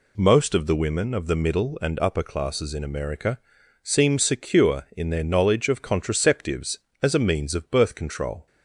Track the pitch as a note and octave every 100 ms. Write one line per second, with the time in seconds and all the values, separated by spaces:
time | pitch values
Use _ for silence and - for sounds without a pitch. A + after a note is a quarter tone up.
0 | _ - F#2+ C3+ - F2+ D2+ D#2 D#2 D#2+
1 | A2+ A#2 E2 E2 D#2+ D#2+ B2+ D3+ E2 D#2+
2 | F#2+ - - D2+ C#2 - D2+ D2+ C#2+ C#2+
3 | D2 D2+ G#2+ B2 _ _ _ _ - -
4 | D3 C#3+ - C3 - F3+ F#2+ C2+ - -
5 | E2 E2 D#2+ F2+ G2 A2+ C3 C3 - F#2+
6 | - A2 D#3 C#3+ - C2 - - _ _
7 | C#3 D#3 G#2+ D#2 C#2+ E2+ - B2+ A2 -
8 | D#2+ - B1+ B1+ _ _